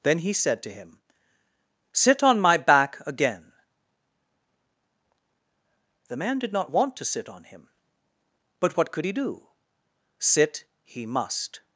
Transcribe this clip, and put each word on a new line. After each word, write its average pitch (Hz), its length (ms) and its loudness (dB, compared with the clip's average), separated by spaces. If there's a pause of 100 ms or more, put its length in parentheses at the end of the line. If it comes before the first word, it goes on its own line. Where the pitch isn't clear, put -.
Then 156 160 2
he 185 140 -4
said 131 300 -2
to 107 80 -12
him," 95 280 -18 (920)
Sit 269 300 4
on 254 160 6
my 175 180 6
back 139 480 4
again!" 123 460 -2 (2500)
The 120 100 -8
man 233 220 -4
did 240 120 -6
not 190 200 -4
want 240 280 0
to - 80 -12
sit - 240 -8
on 90 160 -18
him, 87 240 -20 (920)
but 175 160 0
what 165 140 0
could 160 160 -6
he 190 80 -4
do? 233 360 -6 (680)
Sit - 460 0 (200)
he 120 220 -14
must. - 540 -6 (140)